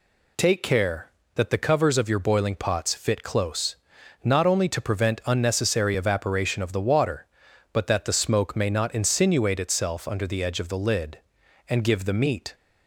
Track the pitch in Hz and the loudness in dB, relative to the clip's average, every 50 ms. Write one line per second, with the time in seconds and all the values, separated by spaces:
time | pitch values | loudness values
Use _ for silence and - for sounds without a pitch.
0 | _ _ _ _ _ _ _ - - 175 196 180 - - 139 117 101 90 82 82 | _ _ _ _ _ _ _ 0 2 2 2 0 0 0 2 2 2 0 -2 -6
1 | - _ _ _ _ _ _ - 117 - - 107 - - 156 147 160 156 131 127 | -10 _ _ _ _ _ _ -2 0 0 -2 -2 2 0 2 4 4 2 2 2
2 | 113 104 110 101 90 107 107 104 101 101 98 - - 98 90 82 - - - - | 0 0 0 0 2 2 2 2 2 0 -4 -4 -4 -2 -2 -2 -4 -6 -8 -4
3 | - - 110 - _ - - 117 92 82 73 - - - - _ _ _ _ - | -2 -4 -4 -4 _ -2 -2 -2 -2 -2 -6 -6 -6 -6 -8 _ _ _ _ -20
4 | - - - _ - 120 131 151 165 180 185 190 190 175 - 123 - - 110 95 | -20 -20 -20 _ 0 2 2 4 4 4 2 2 0 0 -2 -4 -2 -2 0 2
5 | 113 110 110 - - - 123 127 120 120 113 - 117 - - 117 104 101 101 95 | 2 0 0 -2 -2 -2 0 2 2 2 0 0 -2 0 0 0 0 0 0 0
6 | 92 107 101 98 - 101 95 95 98 - - 104 95 87 92 98 98 113 143 151 | 0 0 -2 0 -2 -2 -2 -2 -2 -2 -2 -4 -6 -4 -4 -4 0 2 2 2
7 | 127 90 76 - - _ _ _ _ - - - _ _ _ 113 104 - 110 101 | 2 0 -4 -10 -14 _ _ _ _ -20 -20 -20 _ _ _ -2 0 2 0 0
8 | - - 101 - - - 107 104 101 - - 110 101 104 101 107 110 117 - 113 | 0 -2 -2 -2 0 2 2 2 2 0 -2 -2 -2 0 0 -2 -2 -2 -2 -2
9 | 104 - - - 190 190 180 139 107 101 95 95 92 - - - 101 87 82 87 | 0 0 2 2 4 4 4 2 2 2 0 -2 -2 -4 -2 -2 -2 -4 -4 -6
10 | - - 101 95 98 90 98 92 90 90 87 - 90 85 95 95 98 113 110 90 | -6 -6 -4 -4 -4 -4 -2 -2 -2 -2 -2 -4 -6 -4 -4 -2 0 0 0 -2
11 | 80 78 76 - _ _ _ _ _ _ _ _ _ - 123 120 110 113 110 95 | -2 -6 -12 -20 _ _ _ _ _ _ _ _ _ -2 -2 0 2 2 0 2
12 | 95 101 98 107 131 151 123 92 _ - - _ _ _ _ _ _ | 0 -2 0 0 0 0 -2 -4 _ -14 -18 _ _ _ _ _ _